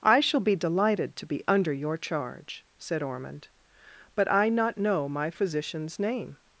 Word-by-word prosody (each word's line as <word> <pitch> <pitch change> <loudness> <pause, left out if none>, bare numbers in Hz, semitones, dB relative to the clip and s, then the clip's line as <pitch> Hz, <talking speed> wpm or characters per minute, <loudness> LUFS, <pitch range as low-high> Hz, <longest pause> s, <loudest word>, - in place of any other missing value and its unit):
"I 220 +4 +8
shall 290 0 +4
be 210 -5 +3
delighted 190 +4 +1
to - - -9
be 145 - -4
under 195 -5 +4
your 150 +3 -2
charge," 150 -3 -6
said 160 -3 -3
Ormond, 125 - -9 0.7
"but 200 -2 +3
I 205 +2 +5
not 230 0 +2
know 200 -8 +1
my 145 +2 -2
physician's 160 -2 -4
name?" 220 +5 -3
170 Hz, 165 wpm, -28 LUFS, 150-210 Hz, 0.7 s, I